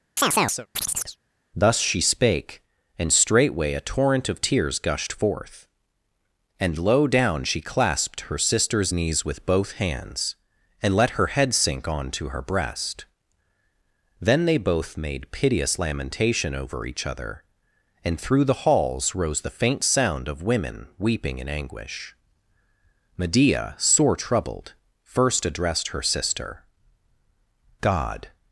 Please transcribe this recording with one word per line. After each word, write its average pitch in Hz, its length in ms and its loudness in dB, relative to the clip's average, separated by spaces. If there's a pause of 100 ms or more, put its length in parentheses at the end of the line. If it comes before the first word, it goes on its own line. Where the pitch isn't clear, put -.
(1500)
Thus 104 240 4
she - 220 0
spake, - 640 0 (360)
and 80 140 0
straightway 85 640 4
a 71 60 -2
torrent 135 480 0
of 85 120 -4
tears 82 380 0
gushed - 340 -4
forth - 540 -4 (960)
and 85 180 0
low 127 300 4
down 90 340 2
she - 180 -4
clasped - 600 -2
her - 180 -6
sister's 107 540 0
knees 82 340 0
with 73 220 -6
both 95 260 2
hands 69 600 -6 (480)
and 98 120 2
let 117 160 4
her 92 160 0
head 139 280 0
sink 67 320 -2
on 71 240 -4
to - 180 -6
her 69 140 -6
breast. - 640 -4 (1120)
Then 135 240 2
they 165 140 2
both 87 360 0
made 73 360 -6
piteous 101 480 0
lamentation 78 760 -2
over 65 320 -6
each 64 220 -8
other, 62 360 -10 (640)
and 85 160 -2
through 139 240 2
the 131 180 0
halls 69 520 2
rose 80 260 -2
the - 100 -8
faint 123 320 0
sound 76 460 0
of 73 140 -8
women 73 460 -2 (100)
weeping 87 400 0
in 65 100 -8
anguish. 65 680 -8 (1040)
Medea, 87 600 2
sore 135 360 4
troubled, 69 600 -2 (280)
first 127 440 2
addressed 82 420 -2
her 67 140 -6
sister: - 600 -4 (1160)
"God 67 480 -2 (240)